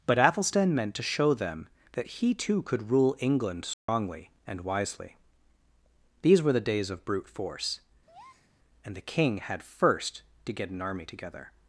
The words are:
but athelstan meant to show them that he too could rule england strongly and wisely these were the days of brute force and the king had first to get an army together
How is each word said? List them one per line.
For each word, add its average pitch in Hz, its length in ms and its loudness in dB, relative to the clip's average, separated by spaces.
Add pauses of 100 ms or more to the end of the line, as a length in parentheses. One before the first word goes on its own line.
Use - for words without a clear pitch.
but 120 140 4
athelstan 180 540 4
meant 110 220 -2
to - 80 -6
show 147 300 2
them 85 340 -4 (260)
that 123 140 -4
he 240 280 0
too - 280 0
could 110 280 -4
rule 131 300 4
england 120 460 0
strongly 98 640 -4 (160)
and 92 160 -8
wisely 95 540 -4 (1040)
these 180 200 8
were 151 100 2
the 123 80 4
days 104 300 -2
of 90 160 -10
brute 98 220 -4
force - 520 -8 (1040)
and 104 100 -10
the - 60 -12
king 127 380 0
had 92 240 -8
first - 600 0 (220)
to 120 80 -6
get 98 180 -6
an 92 100 -8
army 92 240 -6
together 82 480 -14 (180)